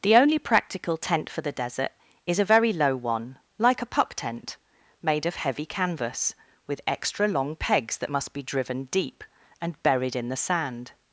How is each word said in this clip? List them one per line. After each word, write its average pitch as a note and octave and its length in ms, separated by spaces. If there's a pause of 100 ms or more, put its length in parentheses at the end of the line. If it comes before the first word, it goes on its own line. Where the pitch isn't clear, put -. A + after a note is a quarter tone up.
The G#3 140
only D4 240
practical - 580
tent D#3+ 320
for - 120
the C#3+ 100
desert B2+ 400 (340)
is F3 140
a G3+ 60
very A3+ 280
low C#3+ 220
one, A#2+ 420 (200)
like A#3+ 240
a A#3+ 40
pup - 300
tent, - 420 (440)
made D3+ 240
of E3+ 100
heavy D3 300
canvas, D#3+ 680 (320)
with C#3+ 220
extra - 400
long D3+ 280
pegs D3 440
that - 120
must C#3+ 240
be C#3+ 100
driven C3 420
deep E3+ 380 (380)
and E3+ 220
buried B2+ 320
in A#2+ 140
the B2+ 80
sand. C3 560 (200)